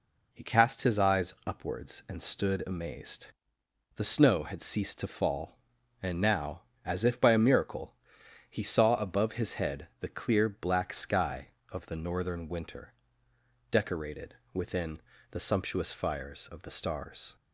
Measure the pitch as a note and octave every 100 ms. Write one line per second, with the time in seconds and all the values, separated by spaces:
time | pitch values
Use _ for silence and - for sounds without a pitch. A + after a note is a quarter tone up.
0 | _ _ _ - - A2+ A#2 - C3 G2+
1 | G2 F#2+ F#2 - - - - A#1+ - -
2 | - D#2+ - - G2 F#2+ F#2 F2+ E2 -
3 | - - - _ _ _ _ _ _ -
4 | G#2+ - C#3+ F2+ - F2 - A2 F#2+ -
5 | G2 - F2 C#2+ D#2+ _ _ _ _ _
6 | F#2 F2 G#2 F#2+ D2 D#2 _ _ F2 F#2+
7 | A#2 A#2+ B2 A2+ A#2 A#2+ - - - _
8 | _ _ - - _ - - - A2 A#2+
9 | G2+ G2 A2 - - - E2 C#2+ - _
10 | E2+ - - G#2+ A2 G2+ F2 F2+ F2+ -
11 | - F#2+ D#2+ C2 C#2+ _ _ F#2 - E2
12 | E2 F2+ F2+ E2+ D#2+ E2+ E2 - - _
13 | _ _ _ _ _ _ _ A2 - E2+
14 | D2+ C#2+ C#2 - _ F#2+ F2+ F#2 E2 D#2
15 | _ - _ - - G2 - F#2 E2+ -
16 | E2+ C#2+ C2+ D2 - D#2 - - F2+ D2+
17 | D2 - - - _